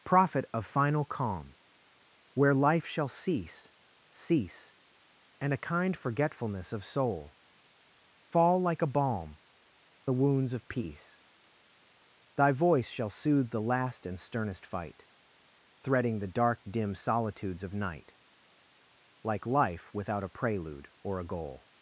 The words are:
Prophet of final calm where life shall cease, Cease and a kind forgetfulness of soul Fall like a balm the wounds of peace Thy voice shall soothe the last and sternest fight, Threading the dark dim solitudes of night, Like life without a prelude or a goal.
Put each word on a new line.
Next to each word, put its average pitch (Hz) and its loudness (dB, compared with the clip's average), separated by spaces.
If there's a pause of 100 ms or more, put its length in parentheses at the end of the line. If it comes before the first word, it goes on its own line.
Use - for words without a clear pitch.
Prophet 180 4
of 113 -2
final 143 2
calm 85 -4 (760)
where 139 4
life 147 4
shall 147 -2
cease, - -4 (360)
Cease - -2 (640)
and 139 0
a 131 0
kind 175 0
forgetfulness 117 -2
of 104 -6
soul 95 -4 (880)
Fall 175 4
like 175 0
a 160 2
balm 117 0 (680)
the 131 2
wounds 135 4
of 120 -6
peace - -8 (1120)
Thy 143 6
voice 143 4
shall 110 -4
soothe 139 2
the 117 -2
last 127 -2
and 90 -6
sternest 107 -4
fight, - -10 (680)
Threading 120 0
the 98 -4
dark 117 0
dim 101 -2
solitudes 104 -2
of 92 -8
night, 92 -6 (1120)
Like 110 -4
life 120 0
without 101 -4
a 92 -6
prelude 80 -4 (120)
or 98 -4
a 87 -6
goal. 80 -8 (140)